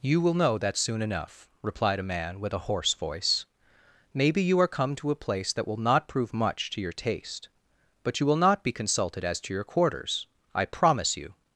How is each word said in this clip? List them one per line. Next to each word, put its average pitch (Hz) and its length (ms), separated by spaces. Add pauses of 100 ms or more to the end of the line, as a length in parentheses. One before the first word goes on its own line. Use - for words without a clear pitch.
"You 143 160
will 170 140
know 156 240
that 98 200
soon 113 260
enough," 95 440 (140)
replied 101 380
a 95 40
man 90 360
with 101 140
a 95 120
hoarse 95 300
voice. - 500 (720)
"Maybe 151 260
you 180 180
are 180 80
come 139 280
to 147 160
a 147 40
place 98 380
that - 140
will 107 100
not 117 300
prove 123 260
much 113 380
to - 100
your 90 100
taste, - 580 (540)
but - 160
you 143 60
will 147 100
not 185 280
be 127 80
consulted 95 520
as 87 180
to - 120
your 98 100
quarters, - 600 (300)
I 95 100
promise 135 520
you." 73 180 (200)